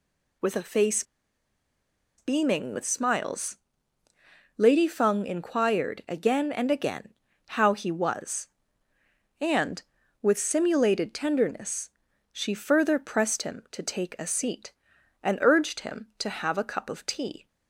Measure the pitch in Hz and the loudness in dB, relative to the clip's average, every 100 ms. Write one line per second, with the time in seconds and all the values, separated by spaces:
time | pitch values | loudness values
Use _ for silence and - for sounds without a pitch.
0 | _ _ _ _ 196 196 - 220 214 - | _ _ _ _ -2 -2 -2 2 2 2
1 | - _ _ _ _ _ _ _ _ _ | -6 _ _ _ _ _ _ _ _ _
2 | _ _ - 285 302 165 127 101 - - | _ _ -2 0 2 0 -2 -6 -6 -2
3 | 247 208 - - - - _ _ _ _ | 0 0 -2 -6 -8 -12 _ _ _ _
4 | _ _ _ _ _ - 214 294 339 - | _ _ _ _ _ 4 6 6 2 2
5 | 220 208 196 180 170 226 226 202 143 - | 2 2 -2 -6 -6 -2 0 0 -2 -6
6 | - 170 220 269 294 - 247 285 143 87 | -10 -2 0 2 -2 -2 0 0 -2 -4
7 | - _ _ _ _ - 208 208 190 165 | -14 _ _ _ _ 2 2 2 -4 -2
8 | 165 - - - - _ _ _ _ _ | -2 -2 -6 -10 -10 _ _ _ _ _
9 | _ _ _ _ 311 269 156 - _ _ | _ _ _ _ 0 2 0 -6 _ _
10 | _ _ 202 202 - 302 349 320 220 190 | _ _ 2 2 2 2 4 4 4 4
11 | 165 - 302 285 190 - - - - _ | 0 -4 -2 2 0 -2 -8 -8 -10 _
12 | _ _ _ - - 202 - 302 320 294 | _ _ _ -8 -4 -6 2 4 4 0
13 | - 220 220 - - - _ - 175 - | 0 0 0 -2 -6 -10 _ -10 -8 -6
14 | 180 - 165 - 247 - - _ _ _ | -6 -6 -4 -2 -2 -6 -12 _ _ _
15 | _ _ - 196 240 320 302 - - - | _ _ -2 4 6 6 4 -6 -10 -12
16 | 214 _ 214 - 160 175 226 - - - | -14 _ -8 -4 -2 -2 -4 -6 -6 -8
17 | - - 262 - _ _ | -8 -6 -8 -8 _ _